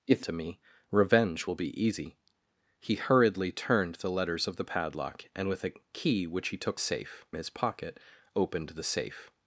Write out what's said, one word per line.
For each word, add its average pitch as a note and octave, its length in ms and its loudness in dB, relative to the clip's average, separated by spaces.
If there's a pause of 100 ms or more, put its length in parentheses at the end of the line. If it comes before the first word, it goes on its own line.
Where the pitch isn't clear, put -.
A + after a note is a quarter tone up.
If C3 160 4
to - 120 -4
me, E2 260 -6 (320)
revenge G2+ 580 4
will F2+ 100 0
be F2 260 -4
easy." G#2+ 340 0 (640)
He A2 160 0
hurriedly G2 560 4
turned F#2+ 440 0
the F#2+ 140 -4
letters F2+ 380 0
of F2+ 80 -6
the F#2+ 80 -4
padlock D2+ 640 -4 (100)
and, F#2+ 120 -2
with F#2+ 160 -2
a F#2 100 -4 (200)
key G#2 320 0
which F2 240 -4
he F#2+ 80 -6
took - 220 -4
safe - 560 -4
his D#2+ 160 -8
pocket, - 480 -4 (380)
opened F2 340 0
the D#2+ 140 -10
safe. - 480 -6 (140)